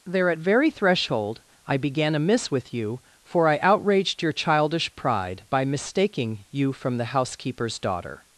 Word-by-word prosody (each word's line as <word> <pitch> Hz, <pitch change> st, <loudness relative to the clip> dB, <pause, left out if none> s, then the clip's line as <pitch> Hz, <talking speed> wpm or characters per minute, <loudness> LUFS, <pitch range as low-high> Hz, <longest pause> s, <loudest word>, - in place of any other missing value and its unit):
There 180 Hz, -1 st, +2 dB
at 165 Hz, -2 st, 0 dB
very 230 Hz, -, +4 dB
threshold 170 Hz, -, +1 dB, 0.3 s
I 140 Hz, -, +1 dB
began 150 Hz, +3 st, 0 dB
amiss 215 Hz, +11 st, +2 dB
with 130 Hz, -4 st, -4 dB
you, 120 Hz, +1 st, -5 dB, 0.2 s
for 170 Hz, -3 st, +2 dB
I 150 Hz, -1 st, +4 dB
outraged 195 Hz, 0 st, +3 dB
your 160 Hz, -, +2 dB
childish 155 Hz, -4 st, +1 dB
pride 95 Hz, +1 st, -3 dB
by 135 Hz, -1 st, +1 dB
mistaking 135 Hz, -, -2 dB
you 140 Hz, -1 st, -1 dB
from 130 Hz, -2 st, -4 dB
the 120 Hz, -, -2 dB
housekeeper's 125 Hz, -2 st, -3 dB
daughter. -, -, -6 dB
145 Hz, 160 wpm, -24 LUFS, 125-180 Hz, 0.3 s, very